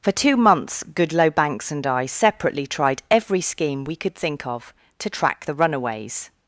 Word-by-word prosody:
For 200 - +2
two 275 +6 +3
months 220 -3 +4
Goodloe 165 -2 +2
Banks 150 -1 0
and 145 -2 -5
I 130 -1 0
separately 145 - +1
tried 135 -1 0
every 215 -5 +3
scheme 145 -5 -3
we 155 +3 -7
could 195 +2 -5
think 150 -5 -5
of 120 -1 -8 0.3
to - - -5
track - - -1
the 155 - -5
runaways. 125 -8 -2
155 Hz, 175 wpm, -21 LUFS, 135-185 Hz, 0.3 s, months